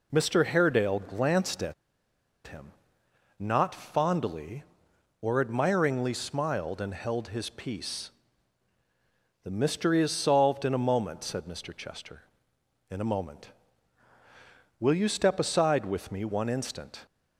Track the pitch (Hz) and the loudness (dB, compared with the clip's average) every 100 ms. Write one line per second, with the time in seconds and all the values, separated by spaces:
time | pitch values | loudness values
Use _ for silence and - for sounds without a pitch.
0 | _ 151 - 175 151 160 175 120 101 98 | _ 0 4 2 4 4 4 4 2 0
1 | 95 98 135 180 185 - 85 - _ _ | -4 -2 2 2 0 -4 -6 -8 _ _
2 | _ _ _ _ - 78 69 - _ _ | _ _ _ _ -16 -16 -16 -20 _ _
3 | _ _ _ _ 101 117 185 - - 151 | _ _ _ _ 0 2 2 -2 -2 0
4 | 160 175 113 82 76 123 - _ _ _ | 2 2 0 -4 -10 -12 -14 _ _ _
5 | _ _ 110 127 120 123 151 196 156 127 | _ _ 0 0 0 0 2 4 2 2
6 | 127 117 - 143 156 120 80 98 101 98 | -2 -2 -4 -2 0 -2 -4 -4 -6 -4
7 | 120 117 107 113 104 - 135 107 - - | -4 -4 -4 -8 -8 -8 -8 -6 -8 -10
8 | - _ _ _ _ _ _ _ _ _ | -12 _ _ _ _ _ _ _ _ _
9 | _ _ _ _ 95 98 151 - 170 165 | _ _ _ _ -8 0 0 2 2 4
10 | 151 - - 139 139 135 135 131 123 123 | 2 2 4 6 4 2 -2 0 2 0
11 | 95 82 - 95 80 85 - - - - | -2 -8 -8 -8 -8 -12 -12 -12 -14 -14
12 | - - _ _ _ _ _ _ _ 95 | -16 -20 _ _ _ _ _ _ _ -4
13 | 110 101 82 73 - _ _ _ _ _ | -2 -2 -4 -12 -20 _ _ _ _ _
14 | _ _ - - - - _ _ 120 165 | _ _ -20 -20 -20 -20 _ _ 2 2
15 | 208 - 196 185 156 - 160 143 98 95 | 0 4 2 4 0 2 4 2 0 -4
16 | - 98 110 101 113 127 127 - 73 - | -4 -6 -2 -2 0 -2 -4 -10 -12 -18
17 | - _ _ | -20 _ _